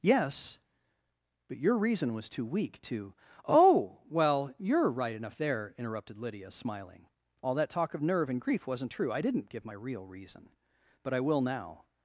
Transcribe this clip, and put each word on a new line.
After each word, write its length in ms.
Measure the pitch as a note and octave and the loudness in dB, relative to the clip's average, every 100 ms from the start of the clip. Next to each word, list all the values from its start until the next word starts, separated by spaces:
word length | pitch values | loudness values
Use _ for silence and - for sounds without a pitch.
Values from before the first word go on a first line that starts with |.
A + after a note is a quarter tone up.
"Yes, 560 | F3 B3+ C#3 - - - _ _ _ _ _ _ _ _ _ | 6 4 2 -4 -10 -12 _ _ _ _ _ _ _ _ _
but 120 | - | 0
your 180 | D#3 A#3+ | 2 4
reason 380 | A3 G#3 B2 | 2 2 0
was 120 | A2 G#2+ | -2 -6
too 200 | - A2+ | -6 -4
weak 340 | F3 D3+ - | -2 -4 -8
to" 320 | - A2+ G2 - _ - - | -6 -6 -6 -14 _ -14 4
"Oh, 540 | D#4 F#4+ C#4+ G2 - - | 8 8 8 2 -10 -6
well, 460 | D#3+ D#3 C#3+ C#3 - | 2 4 2 -2 -6
you're 320 | G3 D#4 B3+ | 0 2 2
right 240 | B2 A#2+ | 0 -4
enough 220 | A2 A2 - | -4 -10 -4
there," 380 | D3+ A#2 G#2 - | -2 -2 -4 -8
interrupted 420 | A#2 A2 - G#2+ | -6 -6 -8 -10
Lydia, 320 | A#2 G#2 F#2+ | -8 -8 -12
smiling. 580 | - A#2 G#2 F#2 F2+ - _ _ _ | -8 -6 -8 -12 -18 -20 _ _ _
"All 120 | C3 C3+ | -2 0
that 120 | D3 | 0
talk 240 | F3+ E3 | 0 -2
of 60 | E3 | 0
nerve 300 | D#3 F#3 C#3 | 0 2 0
and 100 | B2 | -2
grief 260 | C4+ A#3+ - | 0 -2 -2
wasn't 240 | B2 B2+ | -6 -6
true. 220 | - D3+ | -4 -2
I 80 | A#2 | 0
didn't 320 | G#3+ B3 - | 0 -2 -4
give 140 | A2+ | -12
my 100 | A2 | -10
real 340 | G2+ B2 A#2 F#2+ | -10 -8 -8 -10
reason, 440 | F#2+ F#2+ - - _ _ _ _ _ | -14 -14 -16 -20 _ _ _ _ _
but 120 | C3 | -2
I 60 | B2+ | 0
will 200 | C3+ D3 | 2 2
now. 460 | B2 C3 F2 E2 _ _ | 2 -2 -8 -14 _ _